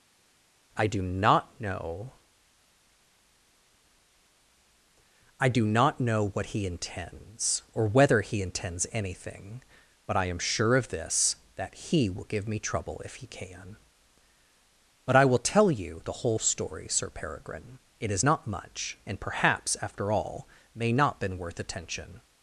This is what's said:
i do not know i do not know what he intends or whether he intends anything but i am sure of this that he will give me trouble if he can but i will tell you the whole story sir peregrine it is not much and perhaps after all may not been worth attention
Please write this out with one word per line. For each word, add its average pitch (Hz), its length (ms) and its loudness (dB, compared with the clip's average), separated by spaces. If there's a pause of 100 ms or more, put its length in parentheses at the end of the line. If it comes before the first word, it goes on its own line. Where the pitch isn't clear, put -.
(760)
i 110 120 2
do 98 140 0
not 95 580 2
know 95 540 -6 (3250)
i 135 100 2
do 117 180 4
not 117 340 4
know 110 280 2
what 101 200 -4
he 101 200 -4
intends - 960 -6 (100)
or 113 140 2
whether 131 340 6
he 101 220 -4
intends 87 480 -4
anything 101 720 -8 (420)
but 101 100 -2
i 95 100 4
am 90 120 -2
sure 117 380 2
of 127 140 2
this - 460 0 (200)
that 95 180 -8
he 131 360 2
will 101 160 -8
give 104 220 -4
me 107 120 -4
trouble - 440 -6
if 110 120 -14
he - 100 -16
can 92 520 -16 (1300)
but 127 120 4
i 135 100 10
will 123 140 6
tell 202 320 4
you 82 340 -6
the - 160 -6
whole 113 160 2
story - 500 -2
sir - 220 -2
peregrine - 680 -12 (200)
it 107 120 -2
is 98 120 2
not 147 260 2
much - 580 -8
and 104 160 -8
perhaps - 560 0
after 104 340 -4
all - 380 -2 (260)
may 117 160 0
not 135 300 2
been 95 160 -4
worth 87 220 -8
attention - 600 -10 (220)